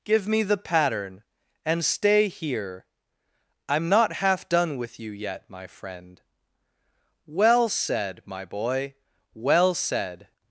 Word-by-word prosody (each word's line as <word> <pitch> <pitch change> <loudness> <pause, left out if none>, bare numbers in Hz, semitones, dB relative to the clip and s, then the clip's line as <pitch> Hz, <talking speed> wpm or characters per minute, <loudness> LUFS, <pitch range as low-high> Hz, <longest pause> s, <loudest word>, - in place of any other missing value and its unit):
Give 215 -2 +1
me 220 0 +2
the 205 0 +1
pattern, 115 - -1 0.4
and 165 +1 0
stay 210 +1 +4
here. 110 - -6 0.8
I'm 155 +4 0
not 215 +4 +4
half 190 -1 0
done 170 -4 +1
with 120 -1 -8
you 110 -2 -8
yet, 105 0 -8
my 95 -1 -13
friend." 90 -1 -14 1.0
"Well 225 +8 +4
said, 95 - -2
my 95 0 -9
boy, 130 +8 -4 0.4
well 165 +11 +3
said! 90 - -3
145 Hz, 125 wpm, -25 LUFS, -, 1.0 s, stay